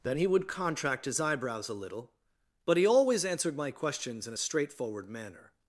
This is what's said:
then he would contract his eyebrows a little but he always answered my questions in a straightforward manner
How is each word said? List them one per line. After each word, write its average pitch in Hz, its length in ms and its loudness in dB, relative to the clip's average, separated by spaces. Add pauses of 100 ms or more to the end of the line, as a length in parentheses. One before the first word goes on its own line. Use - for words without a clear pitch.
then 131 140 -2
he 180 100 2
would 185 200 2
contract 151 580 -2
his 131 140 -2
eyebrows 123 500 -2
a 113 40 -4
little 101 380 -10 (540)
but 170 120 6
he 180 80 6
always 240 400 6
answered 175 300 -2
my 143 160 -2
questions 120 560 -4
in 113 60 -8
a 110 40 -8
straightforward 110 760 -4
manner 110 420 -14 (160)